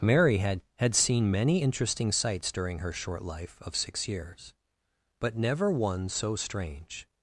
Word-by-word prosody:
Mary 135 - +6
had 95 -2 -1 0.2
had 120 -3 +2
seen 115 -1 +5
many 135 - +3
interesting 120 -5 0
sights 110 -3 +1
during 90 -2 -4
her 85 -1 -6
short 85 +1 -6
life 85 0 -10
of - - -12
six - - -1
years, 85 -3 -9 0.6
but 120 -1 -3
never 140 - +1
one 95 - -1
so 110 +1 -2
strange. 85 -6 -7
105 Hz, 160 wpm, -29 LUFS, 90-120 Hz, 0.6 s, Mary